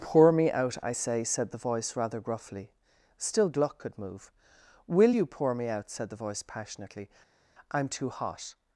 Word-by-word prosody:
"Pour 160 +1 +9
me 160 0 +4
out, 125 -1 -1
I 120 - -2
say," 120 -1 -1
said 120 +1 0
the 120 - -9
voice 115 -1 -3
rather 115 -1 -3
gruffly. 110 -3 -8 0.5
Still 215 -4 +2
Gluck 145 -1 -1
could - - -11
move. 95 -2 -12 0.6
"Will 210 +7 +7
you 235 -6 +3
pour 135 -7 -2
me 120 0 -4
out?" 105 -2 -5
said 115 -3 -7
the 110 - -11
voice 105 -1 -6
passionately. 100 -2 -12 0.6
"I'm 140 -2 -1
too 130 0 -4
hot." - - -8
120 Hz, 180 wpm, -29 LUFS, 110-145 Hz, 0.6 s, Pour